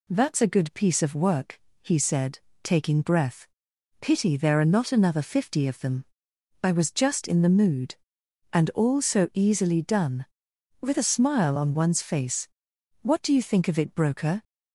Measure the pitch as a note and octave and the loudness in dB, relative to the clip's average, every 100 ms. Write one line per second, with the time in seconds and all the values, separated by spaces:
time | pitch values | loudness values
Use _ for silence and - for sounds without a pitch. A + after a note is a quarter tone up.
0 | _ F#3 C#4+ - G#3+ G3+ D#3+ - G3 - | _ -2 0 0 2 2 0 -2 -2 0
1 | D3+ D3 F#3+ D3+ - - _ _ - D#3+ | -2 0 0 0 -4 -18 _ _ -2 0
2 | - C#3+ C3 - _ _ - E3 D3+ D3+ | 0 -2 -4 -8 _ _ 0 0 2 0
3 | D3+ E3+ C3+ - - _ _ _ _ _ | 2 0 0 -6 -20 _ _ _ _ _
4 | - D#4 G3 C#3 D3+ D3+ D#3 G#3 B3 A#3+ | -2 0 0 0 2 2 4 2 2 2
5 | F#3+ D#3 C#3+ C#4 - D#3+ C#3 B2 C3+ C3 | 2 0 -2 -4 -2 -2 -2 -4 -6 -6
6 | - _ _ _ _ _ F#3+ E3+ D#3+ - | -8 _ _ _ _ _ -2 0 -2 0
7 | C4+ - - F3 F3 F#3+ G#3 C3+ B2+ - | -2 -2 -2 2 4 4 2 0 -6 -12
8 | _ _ _ _ _ F3 D#3+ - A#3 C#4 | _ _ _ _ _ 0 0 0 0 0
9 | - G#3+ F3 G3 G3+ G#3 F3+ E3 D#3+ G#3+ | 0 0 0 0 0 2 0 0 0 -2
10 | D3 B2+ - _ _ _ _ _ B3+ C#4+ | -2 -4 -10 _ _ _ _ _ -4 -2
11 | A#3+ - C4 C#4+ D3+ C#3 D3 D3 E3 E3 | -2 0 0 2 0 0 -2 0 0 0
12 | - D#3 B2+ - - _ _ _ _ _ | -2 -4 -4 -6 -10 _ _ _ _ _
13 | G#3+ D#4+ - C#4 - G3 E3+ D#3+ D3+ - | -2 -2 2 0 2 0 0 -2 -4 -2
14 | D3+ C3+ D#3 G3+ _ _ _ | -2 -2 -4 -4 _ _ _